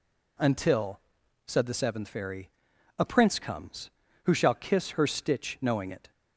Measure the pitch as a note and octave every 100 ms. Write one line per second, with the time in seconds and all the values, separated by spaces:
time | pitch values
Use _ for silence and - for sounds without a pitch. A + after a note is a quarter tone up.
0 | _ _ _ - C#3+ C3 E3 A#2+ G2+ G2
1 | _ _ _ _ - - B2 A#2+ B2 A2
2 | G#2 A2 G2 F#2+ F#2 _ _ _ _ -
3 | E3+ - A3+ - - D#2+ - - - _
4 | _ _ - E3+ D3 A#2 - F#3+ - -
5 | D3 - - C3 - - B2+ A2 F#2+ F#2
6 | - _ _